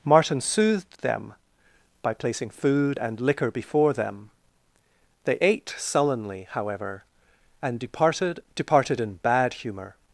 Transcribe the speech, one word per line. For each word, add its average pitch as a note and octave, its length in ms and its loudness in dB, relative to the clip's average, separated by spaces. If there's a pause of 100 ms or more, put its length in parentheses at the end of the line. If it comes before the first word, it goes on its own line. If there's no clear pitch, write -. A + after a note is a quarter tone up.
Martin D3+ 380 4
soothed G#3+ 600 0
them A2 320 -4 (680)
by A2+ 120 -2
placing A#2 360 -4
food C#3+ 500 0
and A2+ 220 -6
liquor C3 320 0
before D3 400 2
them. G#2 380 -6 (960)
They C3 160 0
ate - 380 0
sullenly, A2 720 -2
however, G2+ 540 -6 (580)
and A#2+ 160 -4
departed D#3+ 640 0 (140)
departed C#3+ 440 2
in G#2+ 160 -4
bad B2 400 2
humour. G2 400 -12 (180)